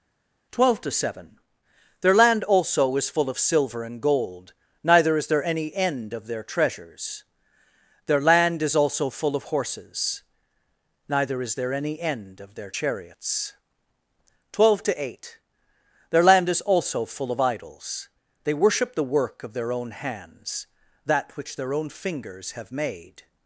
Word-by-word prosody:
Twelve 250 -2 +3
to - - -5
seven - - -3 0.6
Their 185 +1 +6
land 230 0 +7
also 170 -9 +3
is 140 - +1
full 150 -4 -1
of 130 - -6
silver 130 -7 +2
and 115 0 -11
gold, 95 -11 -1 0.3
neither 165 -1 +6
is 150 - -2
there 150 -2 +2
any 160 -2 -3
end 140 - -2
of 115 -1 -8
their 115 -2 -6
treasures; - - -3 0.8
their 145 -2 +3
land 170 +1 +5
is 155 0 +1
also 145 -2 +2
full 145 +2 -2
of 140 - -4
horses, - - -3 0.8
neither 140 -2 -1
is 115 -2 -2
there 125 -1 -4
any 150 +3 -4
end 110 - -5
of 100 +1 -18
their 100 - -11
chariots. - - -4 1.0
Twelve 215 -1 +5
to - - -1
eight 470 -1 -10 0.7
Their 165 +1 +5
land 185 -1 +8
is 175 - +2
also 180 - +1
full 135 -3 -5
of 130 - -3
idols; 125 -4 -3 0.4
they 150 - 0
worship 230 +9 +3
the 155 - 0
work 140 +2 -1
of 110 - -11
their 120 0 -4
own 120 -1 -5
hands, 105 - -8 0.4
that - - 0
which - - -9
their 130 +1 -5
own 150 +1 -2
fingers 120 - -8
have 115 -1 -12
made. 135 - -7
145 Hz, 155 wpm, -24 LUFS, 120-170 Hz, 1.0 s, land